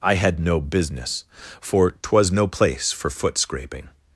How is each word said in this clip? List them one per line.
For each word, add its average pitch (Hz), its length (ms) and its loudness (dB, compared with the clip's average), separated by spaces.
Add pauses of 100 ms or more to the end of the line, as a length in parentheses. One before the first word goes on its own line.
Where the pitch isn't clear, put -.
I 98 140 2
had 90 240 2
no 82 200 2
business, 73 640 -4 (340)
for 92 320 2
'twas 104 400 2
no 101 160 2
place - 440 0
for - 200 -6
foot - 260 -4
scraping. - 520 -8 (260)